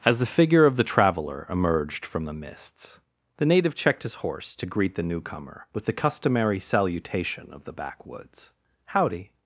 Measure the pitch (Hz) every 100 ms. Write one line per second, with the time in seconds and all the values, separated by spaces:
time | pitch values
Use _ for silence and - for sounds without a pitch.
0 | 123 117 123 - 165 165 151 127 113 -
1 | 98 85 73 69 78 90 90 80 73 -
2 | - 85 78 78 73 - - _ - -
3 | _ _ _ _ 151 180 170 - 151 -
4 | 113 - 82 71 - - 92 104 95 -
5 | 85 85 - 76 71 - - 110 - 113
6 | 151 - 139 123 110 98 - 110 95 87
7 | - 95 85 - 73 73 - 73 71 -
8 | - 60 - - - _ _ _ - 196
9 | 160 87 95 _